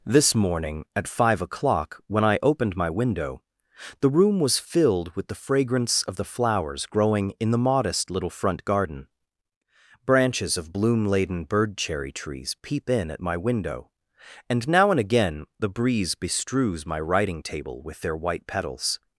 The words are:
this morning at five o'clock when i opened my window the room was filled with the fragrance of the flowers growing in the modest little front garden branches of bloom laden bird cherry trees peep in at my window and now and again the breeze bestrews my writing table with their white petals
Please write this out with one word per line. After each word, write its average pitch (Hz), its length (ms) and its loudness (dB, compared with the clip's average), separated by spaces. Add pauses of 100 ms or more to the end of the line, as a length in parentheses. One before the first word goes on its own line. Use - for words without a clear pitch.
this 139 280 4
morning 82 520 0 (100)
at 101 120 -2
five 113 360 2
o'clock 90 640 -2
when 107 160 0
i 104 180 4
opened 123 340 0
my 87 140 0
window 82 540 -2 (560)
the 139 100 4
room 196 300 4
was 139 180 2
filled 95 580 2
with 95 120 -4
the 101 100 -10
fragrance 127 640 0
of 101 140 -8
the 98 100 -4
flowers 98 640 -2
growing 107 520 2
in 113 120 2
the 120 140 2
modest 127 440 0
little 90 220 -2
front 90 340 -2
garden 85 440 -2 (1000)
branches 127 500 2
of 82 160 -10
bloom 110 340 2
laden 95 380 0
bird 101 340 0
cherry 69 360 -6
trees 67 480 -10
peep - 280 -6
in 101 220 0
at - 80 -10
my 87 160 -2
window 87 540 -4 (600)
and 120 200 0
now 185 200 4
and 170 120 4
again 95 420 0 (160)
the 107 100 -2
breeze 113 460 0
bestrews 92 720 -4
my 80 140 -4
writing 85 440 0
table 67 380 -10
with 76 180 -12
their 82 160 -4
white 85 320 -6
petals 76 540 -6 (160)